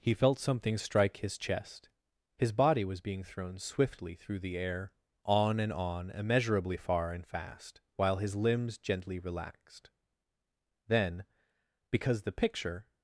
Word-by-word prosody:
He 115 -1 +3
felt 130 +3 +5
something 115 -5 0
strike 100 -2 +3
his 100 -2 -4
chest, - - -5 0.5
his 120 - +2
body 130 +1 +5
was 95 -2 -5
being 95 0 -6
thrown 90 0 -9
swiftly 95 -6 -1
through 100 +2 -7
the 90 -1 -5
air, 90 +1 -4 0.3
on 105 +2 +4
and 110 0 0
on, 90 0 -4
immeasurably 105 -4 +2
far 85 -1 0
and 85 0 -9
fast, - - -10 0.2
while 95 0 +4
his 100 0 -3
limbs 115 +1 +1
gently 95 -5 -3
relaxed. 85 -1 -10 1.0
Then, 100 -5 +2 0.7
because 120 -5 +2
the - - -4
picture 105 - -2
100 Hz, 145 wpm, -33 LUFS, 90-115 Hz, 1.0 s, felt